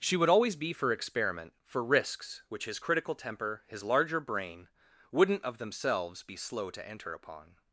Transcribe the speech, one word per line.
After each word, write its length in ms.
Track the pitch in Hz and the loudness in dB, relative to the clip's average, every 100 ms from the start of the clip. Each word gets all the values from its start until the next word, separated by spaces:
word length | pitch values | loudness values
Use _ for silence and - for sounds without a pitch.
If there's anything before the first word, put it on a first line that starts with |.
She 140 | - 175 | 0 4
would 120 | 165 | 8
always 260 | 196 240 | 8 6
be 180 | 156 160 | 0 -6
for 180 | 170 131 | 0 2
experiment, 600 | 113 - 120 104 87 82 _ | 2 0 0 0 -2 -10 _
for 200 | _ 131 | _ -4
risks, 580 | 117 139 - - - - _ | 4 4 2 -8 -12 -16 _
which 160 | 107 | -8
his 140 | 113 104 | -6 -6
critical 380 | - 165 - | 0 0 0
temper, 480 | 151 123 110 107 107 _ | -6 -8 -6 -6 -6 _
his 160 | 107 | -8
larger 380 | 104 131 160 160 | 2 2 4 -2
brain, 480 | 139 104 92 85 90 _ _ _ _ | -2 -4 -4 -12 -20 _ _ _ _
wouldn't 320 | 135 190 202 | 4 4 4
of 140 | 127 113 | -4 -6
themselves 680 | 110 - 135 104 87 90 | -10 -4 0 0 -2 -8
be 140 | - 92 | -14 -12
slow 340 | - 120 95 | -8 -6 -6
to 180 | - 101 | -8 -14
enter 240 | 107 - | -12 -12
upon. 440 | 80 - 78 80 90 _ | -12 -12 -16 -16 _ _